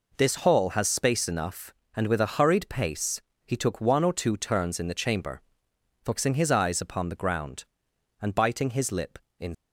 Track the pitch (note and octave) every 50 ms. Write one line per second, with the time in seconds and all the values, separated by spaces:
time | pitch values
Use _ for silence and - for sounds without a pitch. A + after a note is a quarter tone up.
0 | _ _ _ - C3+ C3+ - - - F3+ E3 A#2 F#2 F2+ - A2 G2+ - - -
1 | - - A#2+ - - - E2+ E2 D#2 F2+ - - - - _ _ _ _ _ A2
2 | A2 G#2+ A2+ G#2+ A2 - - - D3 D#3 F3+ G#3 F3 _ - C3+ A2+ E2 D2 -
3 | - - - - _ _ _ _ _ - B2 - - A#2+ G#2+ - A2 A2+ C3+ D3
4 | E3 F3+ E3+ - - A#2 G#2+ G2+ - - A2+ G2 F2 F2 E2+ - E2+ F2 F2 -
5 | - B2 A2+ G2 D2 C#2+ C2 - _ _ _ _ _ _ _ _ _ _ _ _
6 | _ - A2+ - - C#3 C3 C#3+ E3 D3 C3+ A2 F#2 F2 F2+ - F#2 - - G2
7 | F2+ F2 F2 - - F#2 F2 E2 D2 C#2 B1+ - - _ _ _ _ _ _ _
8 | _ _ _ _ G#2 G#2 G2+ - A2+ A#2 A#2+ - C#3 C3 A2+ C3+ C3 - G#2 F2
9 | D#2 - _ - _ _ _ _ F2 F2 E2+ _ _ _